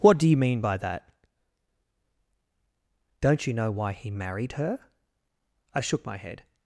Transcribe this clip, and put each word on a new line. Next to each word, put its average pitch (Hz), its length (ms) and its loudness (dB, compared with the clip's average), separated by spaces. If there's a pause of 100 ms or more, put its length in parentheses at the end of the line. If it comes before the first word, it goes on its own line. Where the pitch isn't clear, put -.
"What 208 160 8
do 156 100 2
you 156 80 6
mean 127 260 0
by 101 160 0
that?" 92 300 -8 (2250)
"Don't 147 240 2
you 127 80 -2
know 113 180 -2
why 104 220 -4
he - 180 -12
married 101 420 -6
her?" 170 260 -4 (960)
I 139 80 -2
shook - 240 -4
my 104 120 -10
head. 90 260 -14 (220)